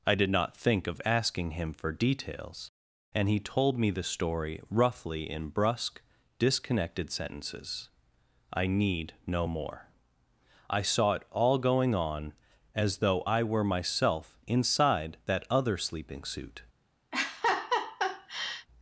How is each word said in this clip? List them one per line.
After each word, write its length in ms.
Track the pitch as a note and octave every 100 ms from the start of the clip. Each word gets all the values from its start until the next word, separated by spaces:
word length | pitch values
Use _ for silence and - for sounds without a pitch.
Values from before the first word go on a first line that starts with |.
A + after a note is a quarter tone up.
I 100 | -
did 140 | G2+ F#2+
not 280 | F#2+ D#2+ -
think 300 | A#2 G#2+ -
of 140 | F2
asking 460 | A2 A#2 A2+ - E2+
him 220 | D#2+ D#2+
for 180 | D#2 D#2+
details, 760 | D#2+ A#2+ C#3 - D2 D2 - - _ _ _ _
and 160 | G#2+ G2+
he 100 | G#2
told 380 | - - C3+ B2
me 140 | G#2+
the 120 | F#2
story 580 | F2 - E2+ E2 D#2 D#2+ -
roughly 600 | G#2+ B2 - E2 D#2+ D#2+
in 200 | D#2 D#2
brusque, 520 | G#2 G#2 A#2+ - - _ _ _ _
disconnected 720 | B2 - - A#2 E2+ - D#2+
sentences. 760 | - D2 D2 - - - - - _ _ _ _ _ _
I 160 | F#2 F#2
need 460 | G2 G2+ E2+ D#2+ - -
no 200 | F2 E2+
more. 420 | D#2+ C#2+ - - _ _ _ _ _ _ _ _
I 120 | G#2
saw 320 | G2 - G#2
it 100 | F#2 -
all 260 | - A#2+ C3+
going 360 | B2+ C3 C3 G2+
on 380 | D#2+ D2+ D2+ - _ _ _
as 240 | G#2+ G#2 -
though 240 | G2+ F#2
I 180 | - A2+
were 200 | A2+ A2
myself 760 | G#2 F2+ F2 - B2 D#2+ - _ -
inside 720 | B2 A#2+ - D3 F#2+ D#2+ - -
that 200 | F#2+ -
other 280 | C3 B2+ F#2
sleeping 480 | - D#2+ D2+ C#2
suit. 380 | C#2+ - C2 - - _ _ _ _ - - - A4 F#4+ - A#4 - - F#4+ F#4+ - - - - - -